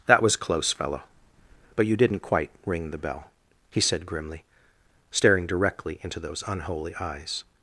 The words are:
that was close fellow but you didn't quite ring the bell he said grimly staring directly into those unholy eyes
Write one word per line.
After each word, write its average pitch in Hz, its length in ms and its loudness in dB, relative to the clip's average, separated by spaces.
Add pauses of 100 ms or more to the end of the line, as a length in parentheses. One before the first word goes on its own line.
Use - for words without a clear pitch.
that 120 160 8
was 107 140 4
close - 380 -2
fellow 71 280 -6 (720)
but 110 120 2
you 110 100 2
didn't 104 240 2
quite - 300 0 (140)
ring 82 260 -4
the 78 80 -10
bell 73 320 -8 (400)
he 110 100 0
said 90 260 0
grimly 80 380 -8 (680)
staring 95 360 6
directly 90 560 -2
into 87 160 -8
those 80 280 -8
unholy 87 520 -6
eyes 78 460 -8 (180)